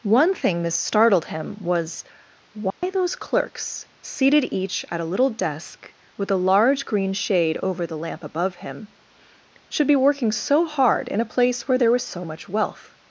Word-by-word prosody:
One 255 - +4
thing 170 - -1
this 170 0 -1
startled 210 -5 +4
him 160 +6 -7
was, 175 -3 -2 0.5
why 210 - -4
those 370 -2 -1
clerks, - - -3 0.2
seated 280 0 +3
each 190 0 -2
at 170 - -4
a 165 - -3
little 235 +11 +2
desk, 165 - -6 0.2
with 200 0 -3
a - - +4
large 205 +10 +3
green 195 -2 -1
shade 180 -5 +1
over 185 -2 -2
the 160 -1 -7
lamp 165 +2 -7
above 175 +5 -3
him, 210 +4 -10 0.8
should 295 - +1
be 290 - +6
working 275 -4 +3
so 285 +9 +2
hard 275 -7 +2
in 210 - -1
a - - -1
place 245 +2 0
where 255 -2 +3
there 240 -3 +4
was 245 +1 +2
so 180 -7 -8
much 160 0 -10
wealth. 210 +3 -3
210 Hz, 180 wpm, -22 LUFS, 175-255 Hz, 0.8 s, be